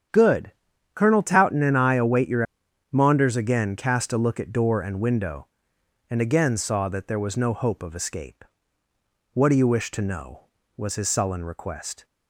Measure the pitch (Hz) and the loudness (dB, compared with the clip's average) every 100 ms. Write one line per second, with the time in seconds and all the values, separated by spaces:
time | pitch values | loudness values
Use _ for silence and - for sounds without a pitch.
0 | _ 208 226 104 - _ _ _ _ - | _ 4 4 2 -4 _ _ _ _ 0
1 | 214 220 - 190 190 147 143 135 131 127 | 2 2 4 2 4 2 2 4 4 2
2 | 117 123 131 123 113 _ _ _ _ 131 | 2 2 0 -2 -4 _ _ _ _ 2
3 | 139 147 135 117 110 120 104 98 131 123 | 4 4 2 0 0 0 0 -2 -2 -2
4 | - 117 117 113 95 117 113 110 90 98 | 0 0 0 -2 -4 0 0 0 -2 -4
5 | 117 120 92 71 - _ _ _ _ _ | -2 -2 -2 -8 -14 _ _ _ _ _
6 | _ 117 117 156 151 110 - 104 95 95 | _ -4 0 0 0 -2 -2 -2 -2 -6
7 | - 107 104 120 123 113 123 95 85 85 | -6 -4 -4 -2 -2 -2 -4 -4 -10 -10
8 | - 87 67 _ - _ _ _ _ _ | -8 -10 -12 _ -20 _ _ _ _ _
9 | _ _ _ 123 143 135 127 117 - - | _ _ _ 0 4 4 4 2 -2 -6
10 | 98 90 65 - _ _ _ - 104 - | -4 -6 -10 -18 _ _ _ -10 -8 -4
11 | 101 - 98 90 85 85 95 78 - - | -2 -2 -2 -4 -8 -10 -10 -10 -12 -16
12 | _ _ | _ _